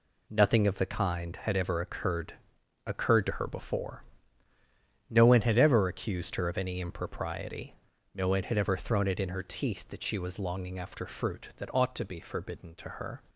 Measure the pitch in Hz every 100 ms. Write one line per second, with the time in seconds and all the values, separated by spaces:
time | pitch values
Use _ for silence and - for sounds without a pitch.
0 | _ _ _ 107 104 113 104 95 92 -
1 | 95 87 85 - - 95 90 85 90 -
2 | 95 85 80 - _ _ _ _ - -
3 | - 113 101 - 101 98 - 101 - -
4 | - - _ _ _ _ _ _ _ _
5 | _ 113 117 123 117 110 151 123 92 -
6 | - 90 85 - 87 90 92 90 87 -
7 | 90 - 85 90 95 - 139 - _ _
8 | _ 95 92 95 92 107 101 92 - 107
9 | 98 92 95 92 - - 131 101 - 104
10 | - 101 90 90 95 92 92 92 87 -
11 | 117 - 113 - - - 101 131 127 -
12 | 104 82 - 92 - 87 82 80 - -
13 | - 135 _